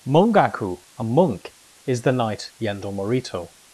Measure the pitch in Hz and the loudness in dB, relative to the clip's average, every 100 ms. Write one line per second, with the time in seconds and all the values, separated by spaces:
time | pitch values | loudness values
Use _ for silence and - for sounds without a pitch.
0 | 131 151 220 202 127 - 101 87 - - | 4 4 6 4 2 -2 -6 -6 -14 -8
1 | 113 131 180 90 - _ _ _ - 123 | 0 2 2 0 -12 _ _ _ -6 -2
2 | 143 127 113 101 - _ 110 101 101 98 | 0 0 -2 -4 -12 _ -6 -6 -8 -6
3 | 101 127 - 90 85 _ _ | -2 -2 -4 -10 -10 _ _